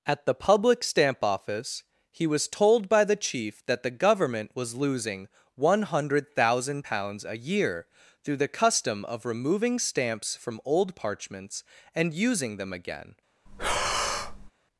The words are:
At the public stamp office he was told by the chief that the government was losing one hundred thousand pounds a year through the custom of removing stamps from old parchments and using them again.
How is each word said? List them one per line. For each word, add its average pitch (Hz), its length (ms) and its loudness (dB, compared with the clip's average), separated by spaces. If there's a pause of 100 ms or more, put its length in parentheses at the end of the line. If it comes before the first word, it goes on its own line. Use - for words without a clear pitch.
At 147 200 -2
the 131 80 2
public 220 500 4
stamp 139 400 2
office 104 600 -2 (300)
he 165 140 -2
was 151 220 0
told 208 400 4
by 214 160 6
the 202 100 2
chief 110 520 -4
that 123 160 0
the 123 80 0
government 131 640 2
was 120 200 -6
losing 113 540 -2 (280)
one 180 260 4
hundred 147 520 0
thousand 127 520 0
pounds 101 420 -6
a 101 120 -8
year 120 500 -2 (360)
through 143 140 -4
the 139 100 0
custom 127 580 0
of 113 200 -8
removing 185 540 0
stamps 117 560 -2
from - 320 -10
old 180 300 0
parchments 101 680 -8 (320)
and 165 180 0
using 160 440 -2
them 95 160 -6
again. 85 420 -12 (1600)